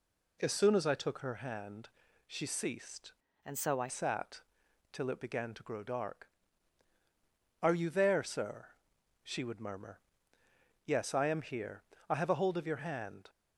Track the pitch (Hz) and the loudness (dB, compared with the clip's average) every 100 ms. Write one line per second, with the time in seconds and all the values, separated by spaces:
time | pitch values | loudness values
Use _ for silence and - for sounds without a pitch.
0 | _ _ _ _ 160 - 202 208 151 135 | _ _ _ _ -2 6 6 8 4 2
1 | 151 - 131 120 135 107 101 104 113 _ | 0 -2 -6 -4 -4 -4 -6 -10 -14 _
2 | _ _ _ - 143 - 185 - - - | _ _ _ -6 -2 0 -2 -4 -10 -14
3 | - _ _ _ 147 143 156 131 127 - | -16 _ _ _ -8 -2 0 2 0 -2
4 | 147 113 - - _ _ _ _ _ - | 0 0 -4 -14 _ _ _ _ _ -4
5 | 131 - 120 123 117 110 - 110 104 123 | -2 -2 -4 -4 -4 -8 -8 -8 -4 -2
6 | 104 - - _ _ _ _ _ _ _ | -4 -6 -20 _ _ _ _ _ _ _
7 | _ _ _ _ _ _ 160 170 170 165 | _ _ _ _ _ _ 2 4 2 4
8 | 196 180 - - 104 120 - _ _ _ | 6 4 0 -4 -4 -6 -16 _ _ _
9 | _ _ - - 123 110 107 95 104 98 | _ _ -8 -4 -4 -6 -6 -8 -12 -16
10 | _ _ _ _ _ _ _ _ - 135 | _ _ _ _ _ _ _ _ 0 2
11 | - 139 143 160 - 123 104 101 _ - | 4 2 4 2 -2 -4 -4 -8 _ -20
12 | - 151 170 156 190 175 156 147 165 135 | -2 2 4 4 4 0 -2 -4 -4 -6
13 | 101 98 - _ _ | -6 -10 -20 _ _